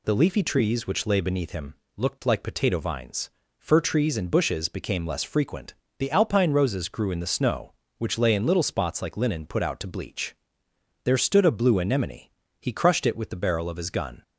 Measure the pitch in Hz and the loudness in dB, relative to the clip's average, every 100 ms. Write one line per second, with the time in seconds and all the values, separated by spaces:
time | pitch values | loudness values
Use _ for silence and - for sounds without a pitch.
0 | - 104 180 208 170 131 107 117 - 92 | 0 2 4 2 0 0 2 0 -2 -4
1 | 107 101 90 92 85 82 71 - _ - | 0 0 2 -2 -4 -8 -10 -14 _ -4
2 | 123 _ 127 110 - - 131 87 82 69 | -4 _ 0 0 -2 -2 0 0 -2 -6
3 | 62 - - _ _ _ - 160 - 156 | -8 -10 -10 _ _ _ 2 2 4 0
4 | 151 117 90 113 - 80 82 95 - 92 | 0 -2 0 0 2 -2 -4 -6 -4 -2
5 | 82 69 - 151 139 71 62 _ _ _ | -2 -4 -2 -2 -2 -6 -12 _ _ _
6 | 135 160 214 202 175 143 135 98 85 - | -2 2 2 2 4 4 2 0 -6 -2
7 | 104 87 87 - 135 67 55 _ _ _ | -2 -2 -4 0 0 0 -8 _ _ _
8 | 113 - 117 104 120 190 - - 85 - | -6 2 2 2 2 2 0 0 -2 -2
9 | 87 - 120 82 78 113 82 67 95 92 | -8 -2 -2 -2 -4 -2 -2 -4 -8 -8
10 | 62 - - _ _ _ _ _ _ _ | -8 -8 -10 _ _ _ _ _ _ _
11 | - 127 - 196 185 104 123 98 90 139 | 0 0 4 4 4 4 4 4 2 0
12 | 85 62 - _ _ _ - - 175 170 | -2 -6 -18 _ _ _ -8 2 2 4
13 | 127 113 107 90 95 82 85 85 85 101 | 0 -2 -6 -2 0 0 -2 -6 -4 -4
14 | 69 60 _ | -6 -10 _